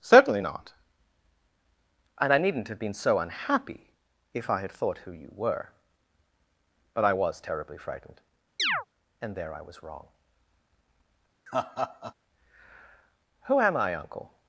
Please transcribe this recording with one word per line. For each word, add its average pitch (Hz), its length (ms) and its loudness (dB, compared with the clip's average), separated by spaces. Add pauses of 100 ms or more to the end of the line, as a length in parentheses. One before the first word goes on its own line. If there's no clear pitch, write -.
"Certainly 226 400 8
not. - 320 -8 (1500)
And 143 120 2
I 139 60 6
needn't 160 320 0
have 107 100 -8
been 104 140 -4
so 104 260 2
unhappy - 720 -4 (400)
if 117 160 -6
I 98 120 0
had 95 120 -8
thought 98 260 -2
who - 140 -16
you 80 220 -16
were. 101 360 -4 (1200)
But 110 100 0
I 101 80 6
was 95 280 -2
terribly 76 380 -8
frightened, - 420 -12 (1000)
and 104 140 -8
there 82 180 -8
I 76 80 -12
was - 220 -18
wrong." 76 260 -14 (3500)
"Who 277 120 4
am 202 160 4
I, 98 200 0
uncle?" - 360 -12 (180)